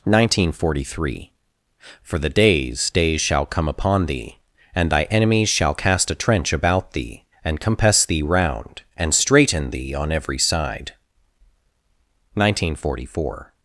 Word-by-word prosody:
Nineteen 105 -4 +3
forty 75 -4 -3
three. 60 - -7 0.7
For - - -6
the 75 - -3
days 90 - +3
days 80 -2 +1
shall - - +1
come 80 -3 -3
upon 95 +5 -1
thee: 70 -5 -8 0.4
and 85 -3 0
thy 75 0 +2
enemies 110 -1 +3
shall - - +2
cast 95 -2 +1
a - - -7
trench - - 0
about 95 +2 0
thee - - -9 0.2
and 80 -1 -4
compass 105 0 +4
thee 80 -3 -2
round 85 -4 -2 0.2
and 80 -3 -1
straiten 125 - +5
thee 65 +2 -8
on 75 +2 -4
every 70 -4 -4
side, - - -1 1.4
nineteen 100 -6 +1
forty 65 -2 -7
four. - - -7
85 Hz, 145 wpm, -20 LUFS, 75-100 Hz, 1.4 s, straiten